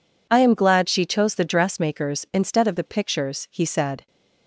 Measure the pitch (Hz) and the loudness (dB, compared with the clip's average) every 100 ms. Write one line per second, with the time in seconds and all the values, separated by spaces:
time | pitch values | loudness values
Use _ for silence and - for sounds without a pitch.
0 | _ _ _ 240 254 220 190 185 180 - | _ _ _ 4 4 4 4 4 2 -2
1 | 175 - 208 - 170 175 185 - 156 - | 0 0 0 0 0 0 0 -2 -4 -2
2 | 147 147 - 190 190 226 220 180 - 214 | -4 -4 -4 -2 0 0 0 -2 -4 -6
3 | - - 135 139 - - 165 - 143 135 | -4 -4 -4 -6 -12 -6 -4 -2 -4 -6
4 | _ _ _ _ | _ _ _ _